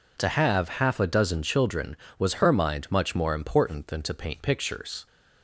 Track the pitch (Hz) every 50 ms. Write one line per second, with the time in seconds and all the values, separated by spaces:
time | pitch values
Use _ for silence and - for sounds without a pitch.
0 | _ _ _ - - 95 - 147 - 117 104 95 87 - - - 131 131 123 -
1 | 104 85 - 107 107 90 90 80 76 - - 143 131 101 - 80 - - 78 _
2 | - - - _ 95 95 - - - 175 147 98 80 76 73 73 - - 98 98
3 | 87 - - 87 80 80 78 78 78 - - 147 143 - 82 73 73 - 80 80
4 | 76 - 87 - - 80 71 - - - 139 - - - - - - - - -
5 | - _ _ _ _ _ _ _